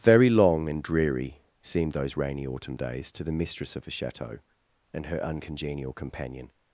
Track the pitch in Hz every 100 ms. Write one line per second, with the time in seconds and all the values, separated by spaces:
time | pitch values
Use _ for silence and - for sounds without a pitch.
0 | 117 113 127 113 95 80 78 76 73 82
1 | 78 64 67 - _ _ - 87 80 73
2 | 69 73 69 69 67 65 - 64 64 64
3 | - - 78 80 85 - - - - -
4 | 62 - 58 57 _ _ _ _ _ 76
5 | 73 82 78 80 - 73 73 71 65 -
6 | 69 - 65 65 64 _ _